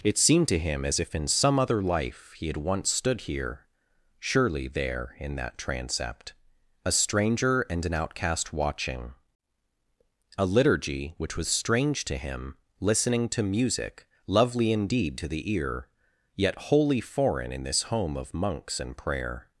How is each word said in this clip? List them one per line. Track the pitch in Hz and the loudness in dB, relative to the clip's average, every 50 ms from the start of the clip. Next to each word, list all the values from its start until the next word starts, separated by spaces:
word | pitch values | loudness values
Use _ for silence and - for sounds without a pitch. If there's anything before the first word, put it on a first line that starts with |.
| - | 2
It | 104 104 | 2 4
seemed | - - 135 147 175 165 | 4 6 6 6 6 6
to | - 95 80 | 4 2 2
him | 80 85 73 69 67 | 2 0 0 0 0
as | 71 - - | 0 0 0
if | 85 - - | -2 -2 -2
in | 80 78 | -4 -2
some | - - - - 143 139 135 | 0 2 4 4 4 4 4
other | 131 - 123 107 | 2 2 2 0
life | 95 92 85 82 67 60 - - - - - | 2 2 2 0 0 -2 -6 -10 -20 -20 -12
he | - 82 | -6 -4
had | 78 73 | -4 -4
once | 78 73 90 95 98 - - | -2 -2 -2 -2 0 0 -2
stood | - - - 127 127 101 | -2 0 0 0 -2 -2
here | - - 71 69 65 60 - - _ _ _ _ _ _ _ _ _ _ _ _ - | -4 -6 -4 -4 -4 -4 -6 -10 _ _ _ _ _ _ _ _ _ _ _ _ -8
surely | - - 135 127 107 78 69 65 | 0 2 4 4 4 2 -2 -4
there | 65 69 73 69 64 62 62 60 58 - | -4 -2 -2 -2 -2 -2 -4 -6 -8 -10
in | - 71 71 71 | -10 -8 -6 -4
that | 67 62 58 - | -4 -6 -6 -8
transept | - - - 67 64 62 64 - - 64 58 57 _ - - - _ _ _ _ _ _ _ _ _ _ | -8 -6 -6 -4 -4 -4 -4 -4 -4 -4 -6 -8 _ -16 -18 -18 _ _ _ _ _ _ _ _ _ _
a | 92 | 0
stranger | 101 - - - - 104 104 110 117 117 131 131 131 127 117 - | 2 2 2 2 2 2 4 4 2 2 2 2 2 0 0 -2
and | 87 87 82 | -2 -2 -2
an | 87 82 | -2 -2
outcast | 78 80 - - - 101 85 82 - - - - | -2 -2 -4 -6 -4 -2 -2 0 -2 -4 -4 -2
watching | 76 73 73 71 - - 69 64 64 60 58 60 _ _ _ _ _ _ _ _ _ _ _ _ _ _ _ _ _ _ _ _ _ _ _ - | 0 0 0 0 -4 -6 -6 -6 -8 -10 -12 -14 _ _ _ _ _ _ _ _ _ _ _ _ _ _ _ _ _ _ _ _ _ _ _ -2
a | - 98 | -2 0
liturgy | 92 95 120 135 151 101 73 - - 69 67 71 73 - | 4 4 4 6 6 4 2 0 -4 -6 -6 -6 -8 -6
which | - 80 - - | -6 -6 -4 -4
was | 85 82 | -4 -2
strange | - - - - - 113 120 139 151 147 - - | -2 -2 -2 0 0 2 2 2 0 -2 -4 -4
to | - 69 | -6 -6
him, | 67 71 69 65 64 65 67 - _ _ _ _ _ | -6 -4 -6 -6 -6 -8 -10 -12 _ _ _ _ _
listening | 92 98 110 - - 123 120 120 117 113 | 0 0 2 2 2 2 0 0 0 -2
to | - - 107 | -2 -2 0
music, | 98 98 110 131 120 - - 57 52 - - - _ _ _ _ | 0 2 2 2 0 0 -2 -4 -8 -10 -14 -20 _ _ _ _
lovely | - 92 104 123 123 120 120 117 110 | 2 6 6 6 6 4 2 2 4
indeed | 110 107 101 92 123 127 92 73 65 | 4 2 2 2 2 0 0 0 -2
to | - 85 | -4 -6
the | 71 80 78 - 101 | -4 -4 -4 -2 -2
ear, | 107 87 71 65 60 62 - _ _ _ _ _ _ _ _ _ _ | -2 0 0 -2 -4 -6 -8 _ _ _ _ _ _ _ _ _ _
yet | - 95 92 - | 0 0 0 0
wholly | - - - 143 151 151 143 143 117 | -4 0 4 4 4 6 4 2 0
foreign | - - - - 139 123 80 65 60 62 | -2 -4 -2 0 2 2 2 0 -4 -4
in | 65 67 65 | -6 -6 -4
this | 67 71 - - | -2 -2 -2 0
home | - 117 113 98 78 71 | 0 -2 0 0 -2 -2
of | 67 65 - - | -4 -6 -6 -4
monks | 82 92 101 80 64 - - - - | -2 -2 -2 -2 -4 -8 -8 -8 -6
and | 67 62 64 | -6 -8 -10
prayer. | - - 78 71 67 62 60 60 62 - _ _ _ | -6 -4 -4 -2 -2 -4 -4 -6 -8 -12 _ _ _